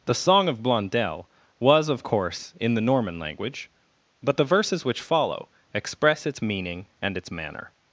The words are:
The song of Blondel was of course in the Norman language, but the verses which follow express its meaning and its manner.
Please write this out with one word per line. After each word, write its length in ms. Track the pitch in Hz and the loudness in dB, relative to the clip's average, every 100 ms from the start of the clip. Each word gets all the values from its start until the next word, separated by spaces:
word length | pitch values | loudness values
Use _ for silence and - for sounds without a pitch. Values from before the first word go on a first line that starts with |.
The 100 | - | 0
song 320 | 123 - 196 185 | 0 4 4 4
of 160 | 113 | 0
Blondel 640 | 120 117 98 117 101 80 - _ _ _ | 0 0 0 0 0 -4 -12 _ _ _
was 280 | 123 156 156 | 6 6 4
of 180 | 123 | -4
course 500 | - 110 90 - - - | 0 0 0 -6 -14 -4
in 140 | 117 | 0
the 60 | 113 | 2
Norman 380 | 113 131 104 85 | 2 2 0 -6
language, 500 | 78 73 107 - - _ _ _ _ _ | -8 -6 -8 -8 -16 _ _ _ _ _
but 140 | 127 139 | -2 0
the 80 | |
verses 400 | 135 190 214 175 | 2 2 2 -2
which 160 | 127 117 | -2 -4
follow 480 | - 165 113 - - _ _ | 0 0 0 -4 -12 _ _
express 500 | 104 - - 151 151 | -6 -6 2 2 2
its 160 | 151 - | -4 -4
meaning 460 | 110 98 87 87 98 _ | -2 -2 -4 -8 -12 _
and 160 | 98 90 | -4 -4
its 160 | - | -6
manner. 400 | 85 76 76 - _ _ | -8 -8 -10 -16 _ _